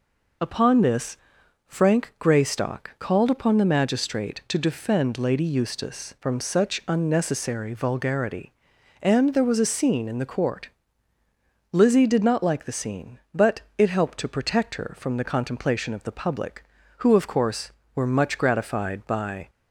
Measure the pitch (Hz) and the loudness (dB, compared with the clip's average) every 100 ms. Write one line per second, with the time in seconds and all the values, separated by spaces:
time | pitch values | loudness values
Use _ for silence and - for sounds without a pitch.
0 | _ _ _ _ 170 - 233 254 156 120 | _ _ _ _ -8 2 4 6 4 2
1 | - - _ _ _ _ _ - 190 226 | -4 -14 _ _ _ _ _ 2 2 2
2 | - _ 165 151 139 - 107 - - _ | -2 _ 4 4 2 4 4 4 -14 _
3 | - 190 240 262 226 214 196 147 135 127 | 0 4 4 2 4 4 4 4 2 0
4 | - 107 104 - _ 170 160 - - 202 | -4 -4 -4 -8 _ 0 0 -2 0 2
5 | 131 120 127 135 165 135 117 - - - | 2 0 0 0 0 0 -2 -4 -10 -12
6 | - - 135 127 - 175 202 - - 165 | -16 -8 -4 -4 -2 -2 0 -4 -4 -2
7 | 160 156 160 135 - 117 110 117 127 127 | 0 0 0 -4 -4 -6 -6 -4 -4 -2
8 | 131 139 117 90 - _ _ _ _ _ | -2 -2 -4 -8 -14 _ _ _ _ _
9 | 190 226 277 277 247 226 220 - 285 143 | 2 2 4 2 2 2 0 0 0 0
10 | 110 120 131 - 123 - - _ _ _ | -2 -6 -4 -2 -4 -4 -18 _ _ _
11 | _ _ _ _ _ _ _ 175 233 247 | _ _ _ _ _ _ _ 4 4 6
12 | 254 226 214 247 180 147 - - 107 98 | 4 2 0 0 -2 -4 -6 -10 -10 -10
13 | - 127 _ 160 214 - - - 208 185 | -14 -20 _ 0 0 0 -14 0 0 2
14 | 165 - - 139 - 233 220 - - - | -2 -2 -8 -6 -2 -2 -2 -8 -12 -8
15 | 135 123 123 127 123 123 147 120 - 107 | -6 -4 -2 -4 -4 -4 -2 -2 -4 -8
16 | - - 180 123 98 - _ _ _ _ | -10 -6 -6 -6 -8 -12 _ _ _ _
17 | 240 208 - 143 117 107 - _ _ - | 2 2 2 -2 -2 -4 -14 _ _ -4
18 | 127 131 143 - 135 117 - 113 98 98 | 0 0 0 0 0 0 -4 -6 -6 -8
19 | - 110 104 95 - _ _ | -6 -6 -4 -10 -14 _ _